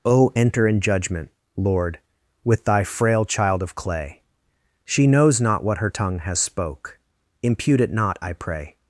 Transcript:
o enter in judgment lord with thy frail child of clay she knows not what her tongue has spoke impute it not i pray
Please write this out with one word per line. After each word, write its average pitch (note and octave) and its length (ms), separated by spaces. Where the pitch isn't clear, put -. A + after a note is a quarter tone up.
o B2+ 300
enter A#2 340
in G#2+ 120
judgment F#2 500
lord F#2 440
with A2+ 200
thy G#2 200
frail A2+ 420
child F#2+ 360
of F2+ 140
clay D#2+ 460
she C#3 200
knows C#3 360
not A2 220
what G#2+ 160
her A2 100
tongue F#2 320
has F2 200
spoke - 600
impute B2 380
it A#2+ 100
not G2+ 300
i F2+ 140
pray D#2 420